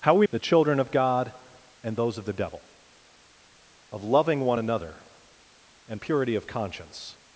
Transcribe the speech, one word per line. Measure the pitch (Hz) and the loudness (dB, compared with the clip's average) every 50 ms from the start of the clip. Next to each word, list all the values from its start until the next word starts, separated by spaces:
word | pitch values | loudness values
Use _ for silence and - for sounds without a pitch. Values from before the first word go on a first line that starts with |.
How | - 151 165 | 6 6 6
we | 196 214 196 | 6 6 4
the | - | 2
children | 113 - - 170 165 151 151 147 | -4 0 4 4 4 6 4 2
of | 135 127 127 | 0 0 0
God | - 135 131 127 127 123 127 117 - - - - - - - - - _ | 2 2 2 2 2 0 -2 -4 -10 -18 -20 -20 -20 -20 -20 -20 -20 _
and | - 113 110 | -8 -6 -2
those | 113 117 120 104 113 | -2 -2 -2 -2 -4
of | 98 | -8
the | 107 95 | -8 -4
devil. | 95 98 82 - 80 - - - - _ _ _ _ _ _ _ _ _ _ _ _ _ _ _ - _ _ - - _ _ | -4 -6 -6 -8 -14 -16 -20 -20 -20 _ _ _ _ _ _ _ _ _ _ _ _ _ _ _ -20 _ _ -20 -20 _ _
Of | 110 104 101 | -14 -10 -2
loving | 107 123 147 156 165 156 139 | 2 2 4 4 4 0 0
one | 135 127 120 | 0 0 0
another | 117 110 113 117 107 85 80 73 - - - - - - - - _ - _ _ _ _ _ _ _ _ - | 0 0 -2 -2 -4 -4 -10 -16 -18 -20 -20 -20 -20 -20 -20 -20 _ -20 _ _ _ _ _ _ _ _ -14
and | 113 101 | -12 -12
purity | - - 160 143 131 123 113 | -6 -2 -2 0 0 0 -2
of | 101 - | -4 -4
conscience. | - - 123 107 95 - - 80 - - - - - - - - _ - | -4 -6 -6 -6 -6 -8 -12 -16 -18 -18 -16 -16 -16 -18 -20 -20 _ -20